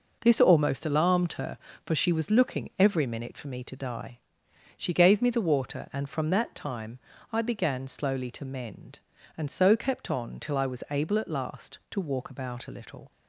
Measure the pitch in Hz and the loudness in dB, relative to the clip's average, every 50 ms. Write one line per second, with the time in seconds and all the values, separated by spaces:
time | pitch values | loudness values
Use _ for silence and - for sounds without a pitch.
0 | _ _ _ _ - 233 233 - 254 - 175 151 151 143 135 - - 160 143 147 | _ _ _ _ 4 4 6 8 8 6 8 6 6 0 -2 -2 -2 0 2 2
1 | 165 180 185 180 180 165 - - 135 131 - _ - - - - _ - 165 - | 4 4 4 2 2 -2 -4 -6 -6 -8 -8 _ -16 -20 -20 -20 _ -2 -2 0
2 | - 180 170 160 151 - 214 233 247 - - 135 110 - _ - 185 208 196 170 | 2 0 0 0 0 2 4 4 4 2 0 -8 -8 -6 _ 4 4 4 4 2
3 | 143 120 113 113 117 - - - - 143 127 127 123 - 135 135 135 127 120 117 | 0 0 -2 -6 -6 -8 -10 -10 -8 -8 -6 -6 -8 -10 -8 -8 -6 -6 -6 -6
4 | 117 113 120 _ _ _ _ _ _ _ _ _ _ - _ _ - - 160 - | -8 -10 -14 _ _ _ _ _ _ _ _ _ _ -20 _ _ -6 -2 4 6
5 | 175 185 208 202 240 247 226 233 196 165 147 135 123 - - 127 - - - 139 | 8 8 8 6 2 2 2 2 2 4 2 2 2 -4 -6 -10 -8 -6 -6 -6
6 | 139 - - - 151 156 180 208 233 - _ - - 147 127 113 110 110 120 127 | -6 -4 -2 -2 0 2 0 0 0 -2 _ -8 -6 -6 -6 -4 -6 -8 -10 -14
7 | _ _ - - - _ - 226 226 233 226 - 185 151 131 127 135 131 - - | _ _ -20 -20 -12 _ -4 -2 -2 -2 -2 0 0 0 0 -2 -4 -8 -6 -2
8 | - 139 135 131 127 123 - - 135 131 135 131 123 110 - - 104 120 - - | -2 -2 -2 -2 -4 -6 -6 -8 -8 -8 -6 -6 -8 -8 -10 -12 -16 -18 -18 -20
9 | _ _ _ _ - - _ - 156 139 - - 185 190 226 226 - - 247 - | _ _ _ _ -20 -18 _ -6 -6 -6 0 4 6 6 6 6 4 -2 -2 -2
10 | - - 156 127 117 120 123 123 - - 147 135 135 131 127 123 - _ 147 143 | -4 -4 -4 -4 -4 -6 -10 -10 -6 -2 0 0 0 -2 -2 -6 -6 _ -2 -2
11 | 156 160 208 220 - - 160 139 127 - - 120 - - - - _ _ - 202 | 0 0 0 -2 0 -2 -4 -4 -4 -4 -8 -10 -14 -16 -16 -18 _ _ -4 -4
12 | 180 147 139 127 - - 127 135 131 127 123 123 - - 113 113 110 - - - | -2 -2 -4 -4 -4 -8 -10 -8 -6 -6 -6 -8 -10 -10 -10 -12 -12 -14 -16 -16
13 | 127 - _ _ _ | -16 -20 _ _ _